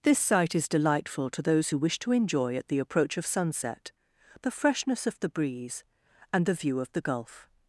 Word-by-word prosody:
This 295 -3 +6
site 180 -8 +4
is 165 -4 +2
delightful 150 -3 +1
to - - -6
those 155 -1 +3
who 150 - +1
wish 165 +3 0
to 245 +1 0
enjoy 150 - +1
at 130 - -6
the 140 -2 +1
approach 150 +3 0
of 170 - -3
sunset 165 -6 -2 0.5
the 260 - -1
freshness 265 -3 +1
of 225 -4 -3
the 190 - -1
breeze 125 -7 -5 0.5
and 185 -3 +3
the 195 - +3
view 140 -6 -2
of 130 -1 -5
the 170 - -2
gulf. 125 -6 -6
160 Hz, 205 wpm, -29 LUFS, 140-190 Hz, 0.5 s, This